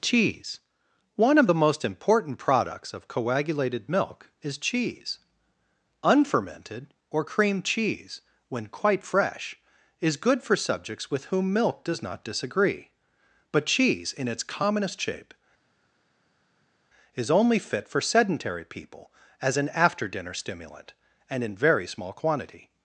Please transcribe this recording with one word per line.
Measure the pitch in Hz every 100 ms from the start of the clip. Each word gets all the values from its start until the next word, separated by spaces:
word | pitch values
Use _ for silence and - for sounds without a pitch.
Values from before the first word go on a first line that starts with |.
CHEESE. | - 240 175 82 - - _ _ _ _ _
One | - 233 302
of |
the | 220
most | 165 151 143
important | 113 95 - 226 160 117
products | - 127 87 92 -
of | 98 -
coagulated | 131 113 131 151 147 127 117 110
milk | 180 - - - _
is | 151 139
cheese. | - 247 226 - - - _ _ _ _ _ _ _ _
Unfermented, | 160 269 285 123 92 78 - 110 143 _ _
or | 151
cream | 151 - 208 196
cheese, | 190 - 214 98 92 - _ _ _
when | 127 107
quite | - 208 190
fresh, | - 190 143 - - - _ _ _ _
is | 165 143
good | 233 262
for | - 208
subjects | - 92 - 107 -
with | 135 -
whom | 190 190
milk | 202 214 -
does | - 160
not | 101 -
disagree; | - 104 - 185 190 - - _ _ _ _ _ _
but | 151 147
cheese, | - 254 95 87
in | - 123
its | 117
commonest | - - 202 208 190 -
shape, | - - - - _ _ _ _ _ _ _ _ _ _ _ _ _ _ _ _ _
is | - 117
only | 170 240 226
fit | - 104 -
for | 143
sedentary | - 226 220 156 107 87
people | 82 - 78 - - _ _ _
as | 135 139
an | 143
after | 165 170 - 107
dinner | 98 87
stimulant, | 90 - 87 80 73 - _ _ _ _
and | 131
in | 117
very | 98 147 135 90
small | - 92
quantity. | - 156 147 82 - - _